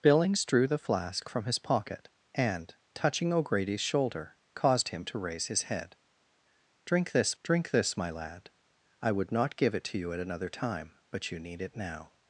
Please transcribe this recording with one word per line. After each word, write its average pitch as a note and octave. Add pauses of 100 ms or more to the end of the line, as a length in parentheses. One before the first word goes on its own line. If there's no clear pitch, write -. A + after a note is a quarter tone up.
Billings F3
drew B2+
the D3
flask F#2
from A2+
his A#2+
pocket, - (240)
and, F#2+ (220)
touching E3+
O'Grady's G#2
shoulder, - (180)
caused C3
him F2
to -
raise E2
his G#2+
head: E2+ (880)
"Drink F3
this -
drink E3+
this, -
my F2
lad. D#2+ (500)
I A#2
would G2
not A#2+
give A2+
it F#2+
to -
you F2
at F2
another F2+
time, E2 (120)
but -
you F2
need F2
it F#2
now." E2 (180)